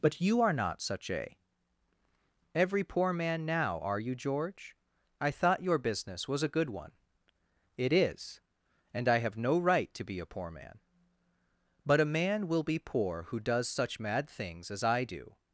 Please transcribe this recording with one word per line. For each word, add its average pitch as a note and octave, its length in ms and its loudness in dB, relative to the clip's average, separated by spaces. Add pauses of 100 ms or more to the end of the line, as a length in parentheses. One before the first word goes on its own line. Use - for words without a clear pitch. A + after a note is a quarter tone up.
"But - 180 2
you G#3+ 220 2
are A3 120 4
not G2+ 280 -2
such - 280 -6
a D2+ 280 -6 (1160)
every F#3+ 280 2
poor F3+ 300 0
man E3 320 -2
now, D#3 340 0
are G2+ 200 0
you, A#2+ 160 -4
George? C#3+ 600 -4 (460)
I C#3+ 100 2
thought F3 320 2
your F3 140 2
business A2+ 500 -4
was C#3 160 -2
a D3+ 60 0
good D#3+ 200 0
one." F2 220 -8 (840)
"It B2+ 160 2
is, - 480 2 (520)
and A#2+ 140 0
I A#2+ 120 6
have A2 180 -2
no B2+ 220 2
right F3 340 2
to - 100 -8
be F#2 160 -6
a E2+ 60 -6
poor F2 260 -8
man. C2+ 280 -16 (1040)
But C#3+ 160 6
a D#3 40 6
man F3+ 420 0
will E3 160 2
be D#3+ 160 0
poor F#2 440 -2
who A2+ 160 -4
does A#2+ 300 0
such - 320 -4
mad A2+ 280 -2
things F2 420 -10
as G2+ 120 -4
I A#2+ 220 2
do. E2+ 320 -10 (180)